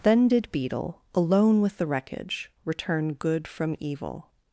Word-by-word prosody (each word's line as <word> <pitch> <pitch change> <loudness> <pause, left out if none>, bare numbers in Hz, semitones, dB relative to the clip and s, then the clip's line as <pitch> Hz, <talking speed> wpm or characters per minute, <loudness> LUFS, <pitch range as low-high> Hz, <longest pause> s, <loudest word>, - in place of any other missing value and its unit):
Then 230 +3 +7
did 240 -2 +3
Beetle, 145 +4 -4
alone 200 +5 +5
with 205 0 0
the 175 - -1
wreckage, 145 +7 -5
return 160 -2 -2
good 160 +2 -2
from 160 -1 -4
evil. 145 -2 -8
165 Hz, 145 wpm, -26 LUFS, 155-205 Hz, -, Then